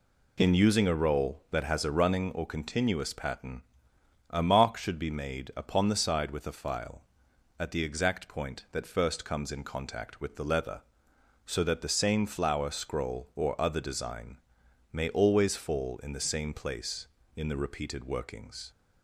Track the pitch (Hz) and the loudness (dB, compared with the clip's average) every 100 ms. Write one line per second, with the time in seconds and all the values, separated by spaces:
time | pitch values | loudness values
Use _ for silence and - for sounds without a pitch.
0 | _ _ _ - 90 90 107 110 98 82 | _ _ _ 2 6 8 8 8 4 4
1 | 80 71 67 69 _ 80 73 78 78 76 | 4 4 2 -4 _ -4 0 0 2 4
2 | 87 92 92 - 80 78 76 120 123 80 | 4 4 -2 -4 -4 -6 -4 0 2 0
3 | 67 - 71 64 64 64 - _ _ _ | -2 -6 -6 -6 -10 -12 -16 _ _ _
4 | _ _ _ 85 85 101 113 - - 82 | _ _ _ 0 6 8 6 2 -6 -4
5 | 80 76 69 65 65 - - 95 101 104 | -4 -4 -6 -8 -10 -12 -2 2 2 2
6 | - 78 73 73 - - 73 62 57 - | 0 0 -2 -6 -8 -8 -6 -6 -8 -16
7 | _ _ _ _ _ _ 82 85 78 78 | _ _ _ _ _ _ -4 -2 -2 0
8 | 90 90 - - 69 62 - 80 - - | 0 0 -10 -8 -8 -8 -8 -8 -2 0
9 | 85 - - 76 71 69 69 65 65 58 | 2 0 -6 -4 -4 -6 -6 -8 -8 -10
10 | 55 - 73 - 73 80 76 50 _ _ | -10 -10 -10 -6 0 0 0 -12 _ _
11 | _ _ _ _ - - 82 80 82 - | _ _ _ _ -4 0 2 0 0 0
12 | 104 107 104 - 80 73 71 - - 78 | 2 2 0 0 0 0 -2 -6 -4 -2
13 | 65 62 64 - 76 - 82 78 67 64 | -2 -6 -8 -2 -2 0 0 0 -4 -6
14 | 62 58 57 67 _ _ _ _ _ 80 | -6 -8 -14 -18 _ _ _ _ _ -4
15 | 82 - 104 104 98 - - 71 64 62 | 0 6 6 6 4 0 -4 -4 -4 -8
16 | 71 69 - 78 76 - 73 60 - - | -8 -6 -4 -4 -4 -6 -8 -6 -8 -10
17 | - _ _ - 76 69 69 - 73 69 | -14 _ _ -6 -4 -2 -4 -4 -8 -6
18 | 64 65 62 53 - - - _ _ _ | -6 -6 -6 -14 -14 -14 -16 _ _ _